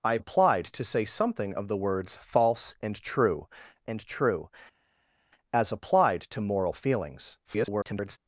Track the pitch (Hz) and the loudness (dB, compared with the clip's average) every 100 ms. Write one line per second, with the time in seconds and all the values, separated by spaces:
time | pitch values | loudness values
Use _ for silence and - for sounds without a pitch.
0 | 113 117 - - 185 98 85 - 123 120 | 0 0 0 4 6 4 -2 -8 -2 -2
1 | 110 - 233 226 101 98 101 101 98 95 | -2 -2 -2 -2 -6 -6 -4 -2 0 -2
2 | 92 - - 123 113 117 - - 107 101 | -4 -12 0 4 4 2 -6 -8 -8 -6
3 | - - 113 76 76 - - _ - 110 | -4 2 4 2 -6 -20 -20 _ -10 -10
4 | - - 127 90 - - - _ _ _ | -10 0 0 0 -6 -20 -20 _ _ _
5 | _ _ _ _ _ 120 110 107 - 190 | _ _ _ _ _ 0 0 -4 2 4
6 | 147 87 - - 101 98 90 - 135 120 | 4 2 -6 -6 -2 0 0 -2 -2 0
7 | 76 65 - - _ 107 - 104 - 104 | -2 -8 -10 -10 _ -2 -2 -2 -4 -6
8 | 101 - | -6 -8